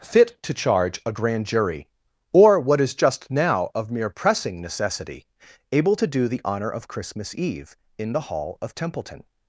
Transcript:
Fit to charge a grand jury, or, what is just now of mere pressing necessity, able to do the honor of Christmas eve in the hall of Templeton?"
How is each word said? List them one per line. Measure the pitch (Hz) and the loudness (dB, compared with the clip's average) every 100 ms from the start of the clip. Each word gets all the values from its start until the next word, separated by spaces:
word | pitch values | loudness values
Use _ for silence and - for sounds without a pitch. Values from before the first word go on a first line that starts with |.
Fit | - 226 233 _ | 4 4 4 _
to | - | -8
charge | - 131 95 90 - | -2 2 2 2 -2
a | 117 | -8
grand | 107 113 113 | -2 -2 -2
jury, | 107 113 101 76 - _ _ _ _ | 0 0 0 -4 -12 _ _ _ _
or, | 180 208 190 | 8 8 6
what | 131 143 | 2 2
is | 135 | 2
just | - 143 - - | 2 2 2 -4
now | 135 170 101 87 | 0 2 0 0
of | 113 107 | -4 -4
mere | 117 110 | -4 -6
pressing | - 196 220 113 87 | 0 0 0 -4 -8
necessity, | 85 - 101 - 78 65 _ _ - - _ | -10 -4 -4 -4 -10 -14 _ _ -20 -20 _
able | 139 165 | 0 2
to | 208 196 | 0 0
do | 135 120 | 0 0
the | 123 | -2
honor | - 101 107 | -4 -4 -6
of | - - | -8 -10
Christmas | - 98 107 101 - | -12 -10 -12 -10 -6
eve | 175 80 71 _ _ - | -6 -6 -12 _ _ -10
in | 110 | -6
the | 139 | -6
hall | 143 80 76 - | -6 -8 -8 -10
of | - | -12
Templeton?" | - 165 151 98 69 - _ | -8 -8 -8 -12 -18 -20 _